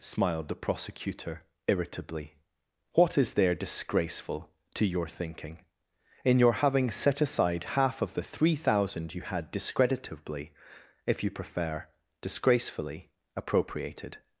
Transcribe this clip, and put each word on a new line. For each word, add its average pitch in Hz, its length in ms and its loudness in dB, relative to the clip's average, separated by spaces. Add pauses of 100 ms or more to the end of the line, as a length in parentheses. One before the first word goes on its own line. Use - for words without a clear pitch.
smiled 82 480 -2
the 90 60 -4
prosecutor - 880 -6 (240)
irritably. 82 680 -2 (580)
"What 170 240 4
is 127 180 2
there 90 200 4
disgraceful, 85 960 -2 (220)
to 110 120 2
your 87 220 -2
thinking, 82 560 -10 (640)
in 127 140 6
your 120 140 8
having 131 380 2
set - 300 4
aside 87 420 2
half - 380 0
of 98 140 -4
the - 80 -4
three 165 320 0
thousand 101 580 0
you 87 80 -8
had 85 300 -6
discreditably, 85 1000 -2 (520)
if - 180 0
you 98 80 -2
prefer, 82 560 -6 (320)
'disgracefully,' 92 920 0 (240)
appropriated? 78 840 -4 (240)